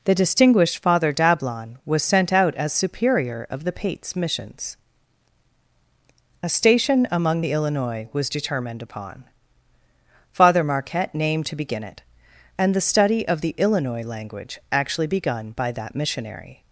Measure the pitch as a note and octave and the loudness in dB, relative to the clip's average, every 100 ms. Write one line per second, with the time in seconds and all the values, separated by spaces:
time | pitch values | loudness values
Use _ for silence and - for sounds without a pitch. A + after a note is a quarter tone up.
0 | - F#3 F#3 - B3+ A3+ E3+ - F3+ F3 | 2 2 2 6 6 6 4 2 2 2
1 | D3+ C#3 E3 F3 C3 A#2 A2+ A#2+ - D3+ | 2 2 2 2 -2 -6 -12 -14 -2 -2
2 | - G3 F3+ F#3+ F3+ - D3+ - F#3 - | 2 2 4 4 2 0 -4 -2 -4 0
3 | B3 A#3 B2 A#2 - C3+ E3 - G3 - | 0 2 -2 -6 -8 -6 -6 -4 -6 -6
4 | - F3+ E3+ - G2+ - - - _ _ | -8 -4 -4 -4 -10 -12 -14 -14 _ _
5 | _ _ _ _ _ _ _ _ _ _ | _ _ _ _ _ _ _ _ _ _
6 | _ _ _ _ F3 - A3+ A#3 - C4 | _ _ _ _ -6 2 4 4 4 2
7 | B3 F3 E3 E3 E3 D3+ D3+ D3 B2 A2+ | 2 2 0 0 0 0 0 -2 -2 -4
8 | A2 C#3+ C#3 D3+ - C3+ A#2+ A#2 A2+ G#2+ | -6 -4 -4 -4 -4 -4 -4 -8 -10 -10
9 | G2 C3 - _ _ _ _ _ _ _ | -12 -14 -20 _ _ _ _ _ _ _
10 | _ _ _ - F3+ F3 D3+ C#3 - E3+ | _ _ _ 6 6 6 2 -2 -2 -4
11 | F#3+ D#3 D#3 D#3 D3+ D3 D3 G#2+ G#2 - | -4 -2 -2 -2 -4 -6 -6 -6 -8 -14
12 | _ _ _ - _ - F#3+ F#3+ - A3 | _ _ _ -20 _ 0 2 2 2 2
13 | G3+ A3+ - E3 D#3+ - G3+ G#3 C3 A#2 | 2 2 -2 -2 -2 0 2 2 0 -4
14 | A2+ A2+ G#2+ G#2 - - _ C#3 C#3 - | -8 -10 -10 -12 -12 -16 _ -2 -2 -4
15 | D#3 F#3+ D3+ A#2 A2 A2+ B2 A#2+ A2 C#3+ | -2 0 -2 -4 -6 -4 -4 -4 -8 -4
16 | D3 - A2 G2 F2+ B2+ _ | -4 -4 -8 -12 -16 -20 _